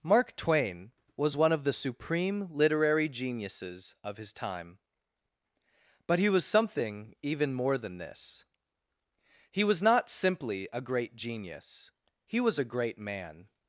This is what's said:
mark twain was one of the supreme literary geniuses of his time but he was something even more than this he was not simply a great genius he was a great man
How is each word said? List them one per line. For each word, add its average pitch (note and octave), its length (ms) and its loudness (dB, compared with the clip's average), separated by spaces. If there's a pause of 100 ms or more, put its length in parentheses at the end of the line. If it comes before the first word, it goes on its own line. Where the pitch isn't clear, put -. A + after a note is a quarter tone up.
mark G#3 320 4
twain G#2+ 580 0 (220)
was C#3+ 220 0
one D#3+ 140 6
of D3+ 120 0
the C#3 100 2
supreme F3+ 760 -2
literary D#3 580 4
geniuses A2+ 960 -6
of G#2 140 -8
his G#2+ 160 -8
time F2+ 460 -8 (1300)
but E3+ 100 2
he G3 100 4
was F#3+ 160 4
something A2+ 800 0
even C#3+ 320 -2
more C3 240 0
than F#2+ 220 -8
this - 440 -10 (1080)
he G3 120 0
was G3+ 200 2
not A3+ 260 4
simply A#2 640 0
a B2 80 -4
great B2 380 -4
genius A2 760 -10 (340)
he A#3 140 -2
was A3+ 180 2
a C#3 60 0
great A#2+ 340 -2
man F#2+ 520 -10 (180)